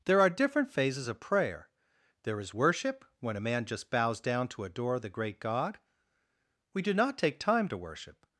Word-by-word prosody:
There 190 Hz, +1 st, +7 dB
are 190 Hz, -1 st, +9 dB
different 275 Hz, +8 st, +2 dB
phases 135 Hz, -1 st, 0 dB
of 120 Hz, -, -5 dB
prayer. 200 Hz, -2 st, 0 dB, 0.5 s
There 105 Hz, -1 st, -3 dB
is 100 Hz, -1 st, -9 dB
worship, 175 Hz, -, +2 dB
when 115 Hz, -4 st, -4 dB
a -, -, -5 dB
man 115 Hz, +2 st, -1 dB
just 110 Hz, -1 st, -7 dB
bows 115 Hz, -3 st, +2 dB
down 125 Hz, 0 st, 0 dB
to 105 Hz, -, -8 dB
adore 120 Hz, +7 st, -2 dB
the 110 Hz, -, -9 dB
great 110 Hz, +1 st, -5 dB
God. 130 Hz, -, -2 dB, 1.0 s
We 195 Hz, -, -1 dB
do 205 Hz, +1 st, +1 dB
not 250 Hz, +6 st, +3 dB
take 160 Hz, -5 st, +1 dB
time 215 Hz, -1 st, +3 dB
to -, -, -5 dB
worship. 80 Hz, -3 st, -13 dB
125 Hz, 195 wpm, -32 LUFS, -, 1.0 s, are